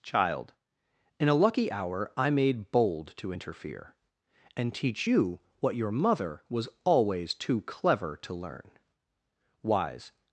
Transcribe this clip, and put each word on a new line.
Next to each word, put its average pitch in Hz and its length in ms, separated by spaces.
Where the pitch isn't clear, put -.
child, 82 520
in 147 100
a 147 60
lucky 220 360
hour 95 460
I 131 120
made 135 420
bold 87 460
to 92 160
interfere, 78 640
and 120 180
teach 131 360
you 120 340
what 127 160
your 110 160
mother 123 580
was 113 180
always 104 500
too - 280
clever 98 560
to - 160
learn. 87 380
Wise 90 520